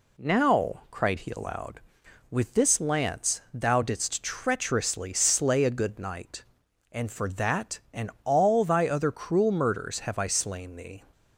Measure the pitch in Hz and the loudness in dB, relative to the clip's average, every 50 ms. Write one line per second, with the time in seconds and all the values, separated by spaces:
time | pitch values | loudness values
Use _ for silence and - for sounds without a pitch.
0 | _ _ _ - 123 143 180 240 285 285 202 117 82 - - - - - - - | _ _ _ -8 -2 2 2 4 6 6 4 4 4 0 -4 -10 -16 -18 -2 0
1 | - 101 95 - - - - - - - - - - - - - - - _ _ | 2 2 2 0 -4 -10 -8 -6 -8 -8 -8 -8 -10 -10 -12 -16 -20 -20 _ _
2 | _ - - - _ _ 120 123 120 - - 208 277 277 - - 160 151 151 156 | _ -20 -20 -20 _ _ 0 0 0 2 2 2 4 4 2 2 2 0 0 0
3 | 135 95 - - - - - - - _ - 123 117 117 123 127 120 120 110 - | 0 -2 -4 -4 -4 -4 -4 -4 -8 _ -8 -2 2 4 4 4 2 0 -2 -4
4 | - - - - - - - - - 254 254 254 - - 131 110 - - - 104 | -4 -4 -4 -6 -6 -8 -10 -4 -2 -2 -2 -2 -2 0 0 0 0 -2 -4 -4
5 | 92 95 92 - - - - - 151 135 127 139 143 123 123 123 107 104 107 - | -8 -6 0 2 2 2 2 2 2 2 4 4 2 2 2 0 -2 -2 -2 -6
6 | 95 95 90 87 95 _ - - - _ _ _ _ _ _ _ _ _ - 120 | -8 -8 -8 -8 -12 _ -16 -18 -18 _ _ _ _ _ _ _ _ _ -6 -4
7 | 120 107 - - 104 95 95 101 107 107 143 196 220 _ - - _ _ - 113 | -4 -4 -2 -4 -4 -4 -2 0 0 0 0 0 -2 _ -12 -12 _ _ -8 -6
8 | 113 - - _ _ 127 139 151 185 208 220 233 214 165 165 170 175 131 143 147 | -6 -6 -8 _ _ 2 4 6 6 6 4 4 2 2 2 2 2 2 0 0
9 | 151 147 - - - - 165 185 214 220 202 170 139 117 95 - - - - - | 0 -2 -2 -4 -6 0 2 4 4 4 2 2 2 2 2 0 -4 -8 -8 -6
10 | - 120 107 - 98 92 - - - 104 92 90 92 90 87 85 85 90 95 98 | -6 -4 -2 -2 -2 0 0 -2 -2 -2 -6 -8 -10 -12 -14 -14 -14 -14 -14 -16
11 | - - _ _ _ _ _ | -18 -20 _ _ _ _ _